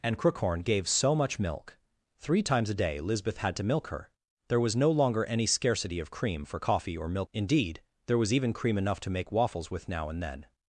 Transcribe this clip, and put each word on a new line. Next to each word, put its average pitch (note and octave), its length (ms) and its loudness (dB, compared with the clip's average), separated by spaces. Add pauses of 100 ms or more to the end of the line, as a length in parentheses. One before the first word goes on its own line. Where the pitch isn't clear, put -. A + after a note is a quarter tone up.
And A#2 140 0
Crookhorn F2+ 460 0
gave G2+ 240 0
so C#3+ 280 2
much C#3+ 240 0
milk! - 380 -2 (400)
Three F3+ 240 0
times A#2+ 280 2
a G#2+ 60 0
day E2 240 0
Lisbeth G2+ 380 -2
had F#2+ 200 -2
to G2 60 -4
milk C3+ 240 0
her. - 220 -10 (380)
There A#2+ 120 2
was A#2 160 2
no C3+ 160 6
longer B2+ 340 2
any A2+ 200 0
scarcity G#2+ 540 0
of D#2+ 120 -6
cream E2+ 320 -2
for D#2 160 -8
coffee F2+ 400 0
or D#2+ 100 -4
milk. F#2 240 -2
Indeed, G#2 500 0 (240)
there A#2+ 120 2
was A2+ 160 4
even B2+ 200 2
cream A2 240 0
enough G2 240 0
to - 80 -4
make F2+ 220 -4
waffles G2+ 380 0
with - 180 -6
now D#2+ 220 -4
and E2 120 -4
then. C#2+ 240 -8 (220)